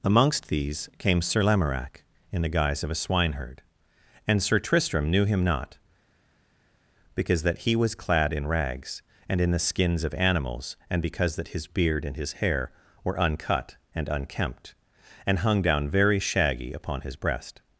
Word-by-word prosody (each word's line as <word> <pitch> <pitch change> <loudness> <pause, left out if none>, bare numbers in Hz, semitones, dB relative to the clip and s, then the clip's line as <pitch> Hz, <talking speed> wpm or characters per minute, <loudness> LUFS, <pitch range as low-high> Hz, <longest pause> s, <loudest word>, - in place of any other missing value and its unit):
Amongst 120 +9 +5
these 75 0 -3
came 90 -3 +3
Sir 90 +5 +2
Lamorack 75 -11 +1 0.3
in 85 - -2
the 80 - 0
guise 75 -3 0
of - - -3
a 80 - -3
swineherd, 75 -8 -1 0.7
and 105 -2 +4
Sir 105 +3 +4
Tristram 105 - +2
knew 100 +3 +5
him 100 -3 +2
not, 85 -8 -1 1.4
because 90 -3 +1
that 85 0 0
he 115 - +2
was 115 -1 +2
clad 80 -6 +2
in 75 -2 -3
rags 70 -5 -3 0.3
and 90 -2 0
in 90 - +3
the 85 -1 +2
skins 85 -2 +1
of 80 - -2
animals 70 -10 0
and 90 - +1
because 85 +1 -1
that 85 - -6
his 80 -3 -6
beard 80 -3 0
and 70 -1 -7
his - - -4
hair 65 -2 -1 0.3
were 95 +1 -2
uncut 80 -3 -1 0.2
and - - -3
unkempt, 70 -4 -5 0.5
and 95 -2 +2
hung 105 -2 +2
down 75 -4 +2
very 100 +4 +5
shaggy 70 -11 +1
upon - - -6
his - - -9
breast. - - -4
85 Hz, 170 wpm, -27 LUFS, 75-95 Hz, 1.4 s, Amongst